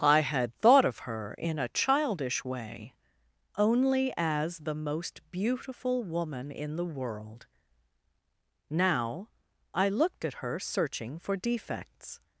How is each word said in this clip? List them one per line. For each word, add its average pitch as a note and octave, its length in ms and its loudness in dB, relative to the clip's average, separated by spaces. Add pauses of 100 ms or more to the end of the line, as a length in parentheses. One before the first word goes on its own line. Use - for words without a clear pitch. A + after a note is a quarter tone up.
I D3 180 8
had C3+ 360 0
thought B3+ 260 10
of C3 160 0
her A2 380 -6
in D#3+ 220 -2
a B2+ 100 0
childish A#3+ 760 0
way A#2+ 520 -8 (600)
only C4 640 2
as D#3+ 420 0
the D3+ 140 -4
most D3+ 560 -4
beautiful B3 760 -2
woman D#3 480 -4
in D3 240 -6
the F3 100 -2
world; A#2+ 600 -6 (1200)
now D#3 600 0 (440)
I G3 160 2
looked A#3+ 360 0
at C#3+ 100 -4
her C3 220 -6
searching D3+ 600 -4
for G3 160 -4
defects. - 880 -6 (180)